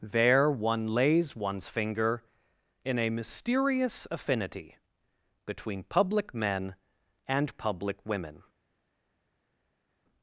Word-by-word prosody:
There 120 Hz, +7 st, +6 dB
one 115 Hz, -4 st, 0 dB
lays 145 Hz, +8 st, +3 dB
one's 100 Hz, -3 st, -4 dB
finger 110 Hz, +1 st, -1 dB, 0.6 s
in 130 Hz, -1 st, -1 dB
a 115 Hz, -1 st, +2 dB
mysterious 255 Hz, -, 0 dB
affinity 135 Hz, -, -3 dB, 0.7 s
between 100 Hz, -3 st, -6 dB
public 200 Hz, -, +1 dB
men 95 Hz, -4 st, -2 dB, 0.5 s
and 135 Hz, -1 st, 0 dB
public 100 Hz, -1 st, -3 dB
women. 90 Hz, -9 st, -5 dB
115 Hz, 90 wpm, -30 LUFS, 105-145 Hz, 0.7 s, There